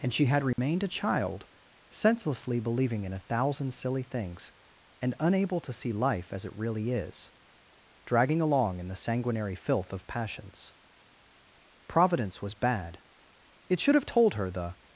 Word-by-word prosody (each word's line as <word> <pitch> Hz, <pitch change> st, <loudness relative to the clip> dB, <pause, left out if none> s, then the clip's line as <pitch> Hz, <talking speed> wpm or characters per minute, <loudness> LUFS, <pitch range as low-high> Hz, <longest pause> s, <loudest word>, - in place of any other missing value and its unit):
And 125 Hz, -4 st, -1 dB
she 145 Hz, -, +5 dB
had 140 Hz, +2 st, +4 dB
remained 135 Hz, +8 st, +1 dB
a 190 Hz, -3 st, -2 dB
child, -, -, 0 dB, 0.5 s
senselessly 150 Hz, -, +2 dB
believing 115 Hz, -1 st, 0 dB
in 95 Hz, 0 st, -6 dB
a 95 Hz, -, -6 dB
thousand 130 Hz, +7 st, -1 dB
silly 130 Hz, +1 st, -1 dB
things, 115 Hz, -9 st, -5 dB, 0.5 s
and 125 Hz, -1 st, 0 dB
unable 185 Hz, +2 st, +3 dB
to 130 Hz, -, -7 dB
see 120 Hz, 0 st, -2 dB
life 105 Hz, -6 st, 0 dB
as 95 Hz, -, -3 dB
it -, -, -8 dB
really 110 Hz, +1 st, -2 dB
is, 120 Hz, -, -2 dB, 0.8 s
dragging 130 Hz, +7 st, +4 dB
along 130 Hz, -, +2 dB
in 90 Hz, -, -8 dB
the 95 Hz, -, -7 dB
sanguinary 115 Hz, -2 st, 0 dB
filth 90 Hz, +1 st, -1 dB
of 95 Hz, -1 st, -8 dB
passions. 115 Hz, -8 st, -5 dB, 1.1 s
Providence 165 Hz, -, +3 dB
was 100 Hz, +1 st, -5 dB
bad; 105 Hz, -7 st, -1 dB, 0.7 s
it 180 Hz, -2 st, +3 dB
should 285 Hz, -, +6 dB
have 295 Hz, -, +2 dB
told 230 Hz, -3 st, +7 dB
her 95 Hz, -3 st, -2 dB
the 90 Hz, -1 st, -6 dB
120 Hz, 155 wpm, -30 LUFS, 100-145 Hz, 1.1 s, told